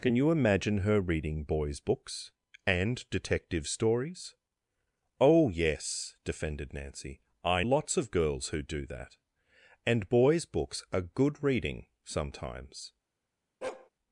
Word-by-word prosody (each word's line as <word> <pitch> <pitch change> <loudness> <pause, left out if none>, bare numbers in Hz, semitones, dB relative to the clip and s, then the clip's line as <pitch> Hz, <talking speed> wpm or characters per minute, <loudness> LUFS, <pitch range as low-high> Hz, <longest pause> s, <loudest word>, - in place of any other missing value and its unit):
"Can 125 -2 +3
you 140 +6 +5
imagine 105 - +3
her 105 +2 +3
reading 80 -4 -2
boys' 75 -1 -3
books? 75 - -4 0.3
And 100 +6 +1
detective 80 -4 -3
stories?" 125 - -1 0.9
"Oh, 160 -3 +8
yes," 80 -4 -2
defended 75 -3 -7
Nancy, 70 -1 -12 0.2
"I 90 +1 +3
lots 140 +7 +2
of 110 - -1
girls 75 -6 0
who 75 - -4
do 75 0 -7
that. - - -13 0.7
And 115 -5 +2
boys' 140 +7 +6
books - - -5
are 95 - +1
good 135 - -1
reading, 110 - -1 0.2
sometimes." 70 -3 -8
95 Hz, 120 wpm, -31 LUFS, 75-125 Hz, 0.9 s, Oh